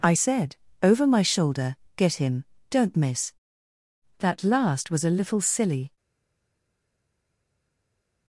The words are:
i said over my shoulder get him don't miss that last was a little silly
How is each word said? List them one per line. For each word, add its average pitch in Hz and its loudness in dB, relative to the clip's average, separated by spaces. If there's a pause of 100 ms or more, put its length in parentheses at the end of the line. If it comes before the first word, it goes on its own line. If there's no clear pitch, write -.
i 170 4
said 214 -2 (260)
over 233 4
my 233 4
shoulder 139 -2 (200)
get 175 2
him 131 -2 (260)
don't 247 0
miss 135 -2 (880)
that - -2
last 202 0
was 156 -2
a 165 2
little 196 -2
silly 147 -2 (2500)